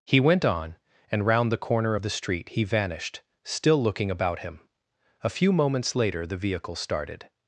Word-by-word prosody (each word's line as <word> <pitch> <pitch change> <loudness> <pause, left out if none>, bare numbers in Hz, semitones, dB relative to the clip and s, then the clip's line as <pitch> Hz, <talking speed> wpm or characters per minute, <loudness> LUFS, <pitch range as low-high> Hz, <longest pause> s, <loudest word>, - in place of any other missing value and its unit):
He 135 - +6
went 165 +7 +5
on, 80 -2 -1 0.4
and 105 -2 0
round 115 +1 +4
the 115 - +1
corner 110 -1 0
of 105 - -1
the 105 - -3
street 90 -4 -3
he 115 - 0
vanished, 100 -6 -2 0.2
still 155 -3 +3
looking 105 -2 -1
about 85 -1 -2
him. - - -11 0.6
A - - +1
few 190 +2 +3
moments 140 -8 +2
later 95 -9 0
the 95 - -6
vehicle 90 -3 -4
started. - - -5
110 Hz, 185 wpm, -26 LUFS, 95-120 Hz, 0.6 s, He